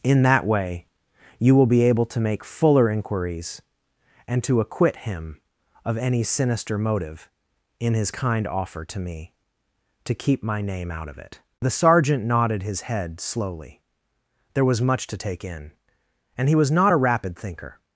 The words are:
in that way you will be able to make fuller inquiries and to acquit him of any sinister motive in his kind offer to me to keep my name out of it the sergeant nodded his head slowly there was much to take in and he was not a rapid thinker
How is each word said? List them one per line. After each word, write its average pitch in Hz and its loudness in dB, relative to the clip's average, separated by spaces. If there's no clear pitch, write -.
in 131 4
that 131 4
way 92 -2
you 127 6
will 135 8
be 120 4
able 117 4
to - -6
make 107 -2
fuller 143 4
inquiries 92 -4
and 123 -2
to 120 2
acquit - 0
him 80 -10
of 110 -2
any 123 0
sinister 113 -2
motive 101 -4
in 117 0
his 107 -2
kind 113 -2
offer 87 -6
to 98 -10
me 82 -10
to - -4
keep - -2
my 104 -2
name 92 -4
out 80 -8
of 71 -14
it - -20
the 123 0
sergeant 147 4
nodded 117 0
his 101 -4
head 87 -6
slowly 87 -8
there 135 2
was 123 2
much 127 0
to 101 -8
take 92 -6
in 78 -10
and 131 0
he 156 4
was 147 4
not 185 4
a 151 4
rapid 113 0
thinker 82 -12